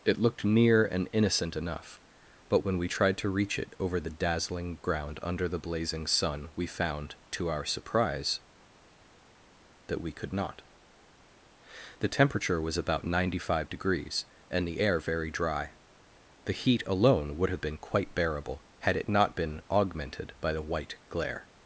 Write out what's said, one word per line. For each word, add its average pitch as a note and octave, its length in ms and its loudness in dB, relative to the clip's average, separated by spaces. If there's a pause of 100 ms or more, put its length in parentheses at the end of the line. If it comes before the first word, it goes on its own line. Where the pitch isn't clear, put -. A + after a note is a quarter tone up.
It G#2 140 4
looked A2+ 260 2
near A2 400 6
and F#2 300 0
innocent F#2+ 420 2
enough, - 460 -6 (480)
but - 160 4
when F#2+ 140 2
we F2+ 80 0
tried F#2+ 320 2
to G#2 100 0
reach G2 300 0
it - 200 -6
over F2+ 200 0
the D#2 180 -6
dazzling F2 640 -2
ground D2+ 400 -4
under F2+ 260 -2
the E2 120 -2
blazing D#2+ 480 -4
sun D2+ 480 0
we F2+ 100 -2
found, D2+ 500 -4 (160)
to E2+ 180 -2
our D2+ 140 -2
surprise, - 760 -2 (1500)
that E2+ 120 -2
we E2 100 -6
could - 220 -8
not. F#2+ 300 -4 (1400)
The G#2 100 0
temperature G#2+ 540 2
was D#2+ 160 0
about D#2+ 260 0
ninety F2 380 0
five D#2+ 260 0
degrees, - 560 -2 (260)
and F2 160 0
the E2 140 -4
air F#2+ 200 2
very D#2+ 300 -2
dry. D2+ 420 -2 (720)
The G2 80 -2
heat B2 340 2
alone F#2 500 4
would F2+ 120 2
have F2+ 120 -4
been D#2 160 -4
quite - 380 -4
bearable D2+ 480 -2 (160)
had F#2 160 0
it - 140 -2
not G2+ 260 4
been D#2 340 -4
augmented D#2 680 0
by D#2 140 0
the D#2 100 -2
white D#2 340 -6 (120)
glare. D#2+ 400 -6 (160)